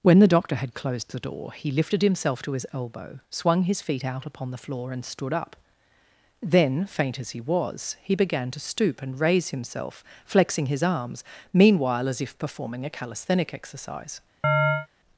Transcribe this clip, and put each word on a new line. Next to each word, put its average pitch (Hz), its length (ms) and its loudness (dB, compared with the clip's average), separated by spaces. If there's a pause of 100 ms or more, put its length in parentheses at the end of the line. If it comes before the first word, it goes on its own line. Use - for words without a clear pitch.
When 180 140 10
the 208 100 10
doctor 170 280 2
had 123 180 -6
closed 123 380 -6
the - 80 -8
door - 340 -10
he - 160 -8
lifted 156 320 0
himself 175 420 2
to 147 100 -6
his 127 200 -4
elbow, 123 460 -10 (100)
swung 175 340 2
his 190 200 -2
feet 135 200 -2
out 131 220 -6
upon 139 240 -10
the 127 80 -8
floor 127 340 -8
and 127 140 -8
stood - 260 -8
up; - 240 -6 (880)
then, 165 460 4
faint 135 320 -2
as 127 120 -8
he 120 100 -10
was, 143 600 -4
he 196 140 0
began 160 340 -2
to 131 100 -10
stoop - 440 -2
and 131 160 -8
raise 165 300 2
himself, 120 540 -8 (220)
flexing 170 400 4
his 135 160 -2
arms, 147 420 -2 (300)
meanwhile, 143 540 6
as 131 120 -4
if - 200 -8
performing 127 440 -8
a 139 60 -6
calisthenic 143 640 -2
exercise. - 680 -12 (960)